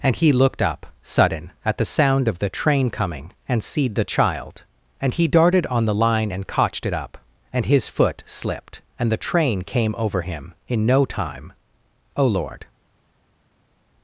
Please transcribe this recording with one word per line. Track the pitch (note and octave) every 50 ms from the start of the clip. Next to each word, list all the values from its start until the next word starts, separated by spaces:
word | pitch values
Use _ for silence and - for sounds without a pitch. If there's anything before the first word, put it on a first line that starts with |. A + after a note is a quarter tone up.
| -
And | C3+ B2
he | - E3 D#3
looked | C3 B2 C3+ C3 - -
up | G#2 E2+ D2+ - - - - _ _
sudden, | - - - G#2 F2 E2+ D#2 D2+ - - _ _
at | A2 -
the | - A#2
sound | - - - C#3+ C#3 C3+ C3+ B2+
of | A2+ F#2 -
the | G#2 F#2+
train | - - - D#3 D3 C#3 C3 A#2+
coming, | - - G#2 F2+ D#2+ C#2 C#2+ D#2+ - _ _
and | - B2+ A2+ -
seed | - - D3+ C#3 A#2+ G2+
the | G#2+ G2+
child, | - - - B2 F#2+ D#2+ C#2+ - - - - - _ _ _ _ _ _ _
and | C#3 C3+ -
he | - E3+
darted | D3 E3 E3 E3 F3 E3+ F#3 -
on | - B2 A#2+ A#2
the | G#2+ G#2
line | G#2 A2+ A#2 A2+ A2 A2 G#2
and | F2+ F#2+ F#2+
cotched | - - - A#2+ G2 - - -
it | G#2 F2+
up, | D#2+ C#2+ - - - _ _ _ _ _ _ -
and | B2+ G#2
his | F2+ C#3+ C3+ -
foot | - - - C3 F2 - - -
slipped, | - - - - G#2 F2 - _ - - - _ _ _
and | - A#2+ A2+
the | A2
train | G#2 - - - E3+ D#3+ C3+ G#2+ F#2
came | F2+ - - B2+ A2+ G#2+ G#2+
over | G#2 A2+ G#2 - F#2
him | E2 F2 E2+ D#2 C#2+ E2 - _ _
in | _ B2+ A2 G#2+
no | A2+ B2+ C#3 C#3
time. | - - - F2 D2 C#2+ C2 D2 - - _ _ _ _ _ _ _ _ _ _ _ _
O | D3 C#3
Lord | B2 G#2 F2+ D#2 C2+ - - - _ _ _ _ _ _ _ _ _ _ _ _ _ _ _ _ _ _ _ _ _ _ _ _ _ _ _